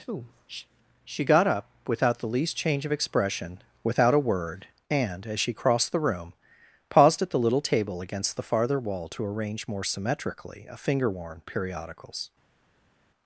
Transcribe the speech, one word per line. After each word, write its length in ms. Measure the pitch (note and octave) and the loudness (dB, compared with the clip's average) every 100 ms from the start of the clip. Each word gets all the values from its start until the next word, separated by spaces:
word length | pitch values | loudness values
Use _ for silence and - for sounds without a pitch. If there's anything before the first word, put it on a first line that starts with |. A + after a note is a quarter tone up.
| - | -6
"Who?" 180 | F3+ A#2+ _ _ - - _ _ _ | -8 -8 _ _ -16 -16 _ _ _
She 180 | - - | -10 -4
got 220 | C3+ D3+ | 6 6
up, 240 | G3 G#2 - _ | 6 0 -4 _
without 340 | - A#2 B2+ A#2 | -4 2 2 2
the 80 | A2+ | 0
least 300 | B2 E3 - | 0 -2 -2
change 300 | E3 C#3 C#3+ | -2 -2 -2
of 60 | |
expression, 680 | D3 - B2+ G2 - F2 F#2 - _ | -2 0 2 0 -2 -8 -12 -18 _
without 300 | A#2 A2 B2 | 0 4 6
a 120 | D3 B2+ | 6 2
word, 400 | F#2+ E2 F2+ - _ _ | 0 -2 -8 -16 _ _
and, 380 | D3 A2+ F2+ A2 | -2 0 -4 -6
as 140 | G#2+ | -4
she 120 | - | -4
crossed 400 | A2+ C3 A#2 - | 0 2 2 0
the 80 | E3 | 0
room, 320 | D3+ F2+ E2+ - _ _ - _ _ | -2 -4 -10 -18 _ _ -20 _ _
paused 320 | D#3 D3 - | 8 8 6
at 120 | F#3+ | -2
the 80 | C#3 | 0
little 200 | A#2 C3 | 2 2
table 400 | - B2+ G2+ F2+ | 2 0 0 -6
against 380 | F#2 G2+ - - | -6 -6 -4 -6
the 40 | |
farther 380 | - A2+ A#2+ C#3 | -2 0 0 -2
wall 300 | A2+ F#2+ D#2+ | -2 -6 -6
to 160 | - G#2 | -6 -4
arrange 420 | G#2 G#2+ G#2+ - | -4 -6 -6 -6
more 160 | G2+ | -6
symmetrically 840 | F#2+ - G2+ D3 - - - - - | -6 -4 -2 -2 -4 -8 -16 -16 -16
a 80 | A#2+ | -6
finger 320 | - C#3 B2+ | -2 2 0
worn 340 | F#2 E2 E2 - | -2 -10 -14 -8
periodicals. 840 | G#2+ F#2 F2 E2 D#2+ - - - _ _ _ _ _ _ _ _ _ | -4 -4 -6 -10 -14 -14 -14 -14 _ _ _ _ _ _ _ _ _